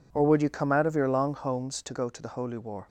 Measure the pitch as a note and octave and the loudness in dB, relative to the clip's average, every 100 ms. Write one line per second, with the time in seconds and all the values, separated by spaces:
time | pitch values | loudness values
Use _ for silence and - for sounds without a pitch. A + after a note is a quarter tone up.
0 | - D3 D3 D3+ D3 - C#3+ C#3 D#3+ D#3 | -4 2 6 6 4 0 2 2 2 2
1 | C3+ C3 C#3+ C#3+ C#3 B2+ C3 - - C3 | 2 2 0 -2 -4 -4 -6 -10 -8 -4
2 | B2 - A2 - B2 A#2 A2 G2+ F2+ | -6 -6 -10 -6 -6 -6 -8 -10 -10